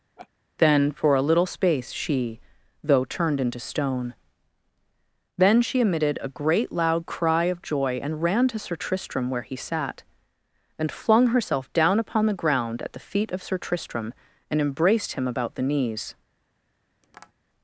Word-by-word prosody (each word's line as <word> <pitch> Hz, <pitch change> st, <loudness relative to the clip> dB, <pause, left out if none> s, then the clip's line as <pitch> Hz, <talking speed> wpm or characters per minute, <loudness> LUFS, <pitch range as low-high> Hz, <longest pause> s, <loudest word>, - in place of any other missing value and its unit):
Then, 145 Hz, -2 st, +5 dB
for 145 Hz, -1 st, +3 dB
a 135 Hz, -, +3 dB
little 165 Hz, +5 st, +4 dB
space, 170 Hz, -8 st, -1 dB
she 125 Hz, -6 st, -2 dB, 0.4 s
though 140 Hz, -4 st, +4 dB
turned 155 Hz, -2 st, -1 dB
into 125 Hz, -1 st, -2 dB
stone; 125 Hz, -3 st, -3 dB, 1.2 s
then 200 Hz, +6 st, +6 dB
she 255 Hz, +2 st, 0 dB
emitted 160 Hz, -10 st, +1 dB
a 135 Hz, -1 st, -8 dB
great 160 Hz, -, +1 dB
loud 165 Hz, 0 st, 0 dB
cry 165 Hz, 0 st, +1 dB
of 180 Hz, 0 st, -2 dB
joy 135 Hz, -4 st, -1 dB
and 155 Hz, +2 st, -4 dB
ran 215 Hz, +10 st, +3 dB
to 230 Hz, -3 st, -5 dB
Sir 180 Hz, -, -5 dB
Tristram 165 Hz, -7 st, -3 dB
where 125 Hz, -2 st, -4 dB
he -, -, -7 dB
sat, 155 Hz, +2 st, -5 dB, 0.7 s
and 155 Hz, -1 st, -2 dB
flung 230 Hz, +3 st, +4 dB
herself 225 Hz, -, -1 dB
down 170 Hz, +6 st, +4 dB
upon 220 Hz, -1 st, 0 dB
the 205 Hz, -4 st, -1 dB
ground 125 Hz, -7 st, 0 dB
at -, -, -8 dB
the -, -, -14 dB
feet 205 Hz, +2 st, -2 dB
of 185 Hz, +1 st, -5 dB
Sir 190 Hz, -, -3 dB
Tristram 120 Hz, -11 st, -5 dB, 0.4 s
and 150 Hz, -, +1 dB
embraced 165 Hz, +10 st, +2 dB
him 130 Hz, -2 st, -2 dB
about 120 Hz, -1 st, -3 dB
the -, -, -4 dB
knees. 130 Hz, -6 st, -2 dB
155 Hz, 155 wpm, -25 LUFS, 130-185 Hz, 1.2 s, then